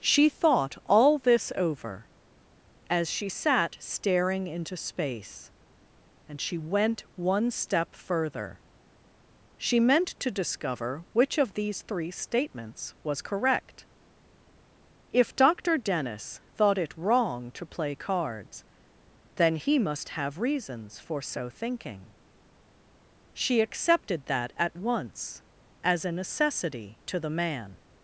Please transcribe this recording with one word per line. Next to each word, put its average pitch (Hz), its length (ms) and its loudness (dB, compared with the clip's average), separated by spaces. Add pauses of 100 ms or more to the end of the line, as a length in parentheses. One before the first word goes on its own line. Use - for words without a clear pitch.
She 294 260 6
thought 220 480 2 (100)
all 269 320 8
this 240 360 2
over 139 540 -4 (800)
as 170 180 0
she - 220 -6
sat 202 540 0
staring 185 640 0
into 170 300 -6
space, - 760 -6 (760)
and 147 140 -12
she - 160 -4
went 202 460 0 (120)
one 196 360 2
step - 440 -2
further 143 680 -4 (1000)
she 240 200 2
meant 285 260 6
to - 240 -4
discover 139 800 -4
which 247 260 2
of 254 180 0
these 208 280 -4
three 175 300 -4
statements - 920 -6
was 147 180 -2
correct. - 680 -4 (1200)
If 247 240 4
Doctor 330 420 4
Dennis 151 640 -4 (160)
thought 202 240 4
it - 180 -4
wrong 165 540 0
to - 160 -10
play 147 300 -4
cards, 135 680 -4 (720)
then 165 220 4
he 277 240 2
must 156 320 -2
have 143 260 -4
reasons 170 640 -6
for 147 240 -6
so 123 260 -6
thinking. 120 640 -8 (1200)
She 240 280 0
accepted 220 680 0
that 123 300 -2
at 170 200 -2
once 185 640 -6 (420)
as 175 220 2
a 175 80 -2
necessity 160 960 -4
to 180 140 -4
the 156 100 -4
man. 151 480 -4 (240)